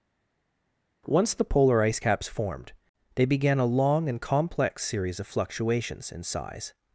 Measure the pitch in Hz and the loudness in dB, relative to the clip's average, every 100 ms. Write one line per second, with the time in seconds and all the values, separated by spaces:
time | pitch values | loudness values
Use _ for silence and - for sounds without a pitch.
0 | _ _ _ _ _ _ _ _ _ _ | _ _ _ _ _ _ _ _ _ _
1 | - 143 - - 147 143 135 117 107 - | 0 2 2 -2 0 4 6 6 2 2
2 | 117 101 - - 101 73 - - _ _ | 0 0 -2 -6 -4 -6 -12 -20 _ _
3 | _ - 131 139 143 139 123 123 139 151 | _ 0 2 2 2 2 2 2 2 2
4 | 160 120 - 139 170 - 123 - - 107 | 0 -4 0 0 0 -2 -2 -2 -6 -2
5 | 92 87 98 - 95 - 117 120 - - | -2 -4 -4 -4 -4 -2 0 0 -2 -10
6 | - - 85 - 52 - - _ _ | -10 -10 -6 -6 -6 -10 -14 _ _